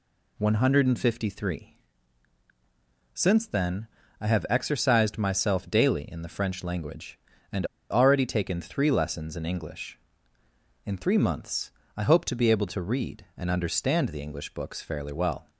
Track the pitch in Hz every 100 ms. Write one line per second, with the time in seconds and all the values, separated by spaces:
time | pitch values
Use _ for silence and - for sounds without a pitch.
0 | _ _ _ _ 104 107 131 139 131 123
1 | 123 - 107 - 101 80 - _ _ _
2 | _ _ _ _ _ _ _ _ _ _
3 | _ - 175 220 - 98 90 92 113 _
4 | _ _ 107 110 82 120 - 143 - 117
5 | 110 - 101 95 - 95 - 107 135 82
6 | - 82 85 - 95 92 90 87 76 78
7 | - - _ _ _ 101 - _ _ -
8 | 131 139 131 113 98 87 - - 147 110
9 | 78 - 78 80 80 90 82 - - -
10 | _ _ _ _ _ _ _ _ - 98
11 | 180 214 107 71 - - - _ _ -
12 | 104 170 - 120 117 110 98 101 87 135
13 | 82 - - - 87 90 82 - 127 165
14 | 120 73 73 71 - - 73 - - 76
15 | 71 73 87 73 -